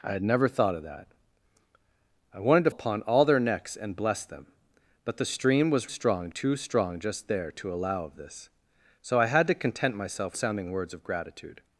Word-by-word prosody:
I 100 - -4
had 95 0 -4
never 125 +5 +4
thought 100 -6 +1
of 80 - -10
that. 75 -2 -14 1.3
I 95 - -14
wanted 155 - +6
to 155 - +5
upon 110 -8 -3
all 120 +7 +6
their 150 -3 +5
necks 115 -5 -2
and 105 -3 -8
bless 110 +2 -2
them; - - -17 0.6
but - - -6
the - - 0
stream 140 +4 +3
was 130 -6 0
strong 90 -8 -1
too 135 - -1
strong 90 -10 -1
just 105 0 -6
there - - -3
to 95 - -8
allow 95 +1 -3
of 75 - -13
this, - - -15 0.5
so 125 - +1
I 115 - +6
had 155 +6 +5
to 185 - +3
content 125 -2 -1
myself 100 -1 -6
sounding 105 -7 -3
words 95 -2 -5
of - - -14
gratitude. - - -8
110 Hz, 200 wpm, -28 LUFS, 95-130 Hz, 1.3 s, wanted